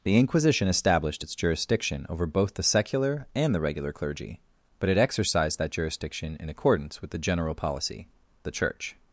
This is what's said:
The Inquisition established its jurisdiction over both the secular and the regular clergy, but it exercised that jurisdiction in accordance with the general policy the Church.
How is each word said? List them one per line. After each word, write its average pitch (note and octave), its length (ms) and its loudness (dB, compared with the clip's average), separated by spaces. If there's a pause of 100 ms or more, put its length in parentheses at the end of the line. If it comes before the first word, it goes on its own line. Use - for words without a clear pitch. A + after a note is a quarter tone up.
The G2+ 140 4
Inquisition C#3 500 4
established E2 560 2
its - 140 -8
jurisdiction E2 720 -2
over E2+ 160 -2
both G2 280 0
the F#2+ 100 -6
secular C3+ 720 0
and C#3+ 180 2
the F2 60 2
regular D2 320 -2
clergy, - 480 -6 (400)
but F#2+ 100 0
it F#2+ 80 4
exercised F#2+ 640 2
that D#2+ 120 -2
jurisdiction D#2+ 680 -6
in D#2+ 100 -8
accordance D2+ 520 0
with - 100 -12
the F2 80 -6
general E2 340 0
policy - 540 -6 (360)
the - 80 -6
Church. - 440 -4 (180)